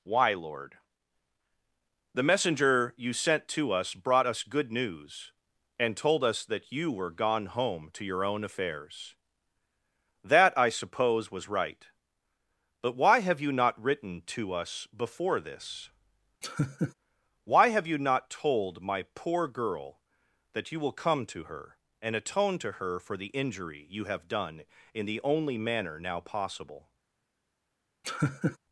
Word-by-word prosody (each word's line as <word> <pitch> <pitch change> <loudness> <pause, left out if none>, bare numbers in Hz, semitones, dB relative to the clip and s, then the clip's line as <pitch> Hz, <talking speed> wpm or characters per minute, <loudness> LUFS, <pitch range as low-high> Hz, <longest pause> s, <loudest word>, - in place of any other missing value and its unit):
Why - - +5
LORD, 80 -7 -10 1.4
The 125 - +2
messenger 135 -9 +5
you 125 0 -3
sent 155 +4 +2
to 150 -3 0
us 90 0 0
brought 130 +6 +4
us 120 -2 -1
good 145 -3 -2
news, 95 - -5 0.4
and 115 -4 +1
told 155 +1 +3
us 110 - +2
that - - -5
you 155 +6 -2
were 90 -2 -5
gone 110 +4 0
home 105 -9 -3
to 105 - -9
your 95 -1 -2
own 105 +1 -1
affairs. 100 - -7 1.1
That - - +8
I - - +7
suppose 115 -4 0
was 90 -3 -9
right, - - -3 1.0
but 120 0 -2
why 145 - +8
have 180 - +1
you 145 -1 0
not 125 -4 +3
written 105 - -2
to 105 -6 -5
us 85 -1 -5
before 120 +10 -1
this? - - -11 1.5
Why - - +8
have 215 -6 +1
you 160 -2 0
not 135 -2 +1
told 95 - -1
my 95 -1 -3
poor 170 0 -1
girl 115 - -6 0.5
that - - -5
you 160 - -5
will 145 - -2
come 155 -7 +1
to - - -11
her, - - -14 0.2
and 110 0 -2
atone 195 - 0
to - - -5
her 90 -1 -5
for - - -8
the 95 +1 -8
injury 95 - -6
you 105 +2 -7
have 90 -4 -6
done 90 -8 -4 0.3
in 105 -2 -5
the 110 +2 -3
only 145 -3 +1
manner 110 -8 -2
now 85 0 -5
possible? - - -8
115 Hz, 145 wpm, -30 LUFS, 95-140 Hz, 1.5 s, That